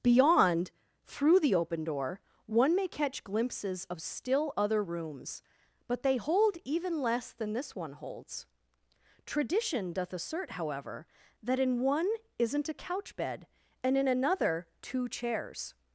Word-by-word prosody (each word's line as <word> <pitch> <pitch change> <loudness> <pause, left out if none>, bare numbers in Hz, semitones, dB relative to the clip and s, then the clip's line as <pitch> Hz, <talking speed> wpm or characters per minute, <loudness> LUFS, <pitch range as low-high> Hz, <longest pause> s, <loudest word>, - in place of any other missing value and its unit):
Beyond, 240 - +6 0.3
through 320 +6 +5
the 285 -8 +4
open 170 -2 +1
door, 150 +3 -3 0.2
one 240 +9 +4
may 385 0 +2
catch 290 -5 -2
glimpses 200 -3 -2
of 175 -2 -8
still 275 - -1
other 210 +1 +2
rooms; 165 -7 -6 0.5
but 245 +1 -2
they 265 -1 +4
hold 380 - +3
even 330 +1 -1
less 235 -1 0
than 220 -2 -4
this 255 +6 -4
one 160 -7 -7
holds. 145 - -9 0.8
Tradition 295 - 0
doth 185 -1 -3
assert, 320 - -4
however, 150 -1 -6 0.3
that 255 +4 0
in 255 -2 +2
one 285 +7 +2 0.3
isn't 290 +6 +1
a - - -3
couch 375 +5 -6
bed, - - -5 0.4
and 260 +1 +3
in 270 0 +3
another, 255 - +2
two 250 -1 -3
chairs." 235 - -4
245 Hz, 145 wpm, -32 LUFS, 185-290 Hz, 0.8 s, Beyond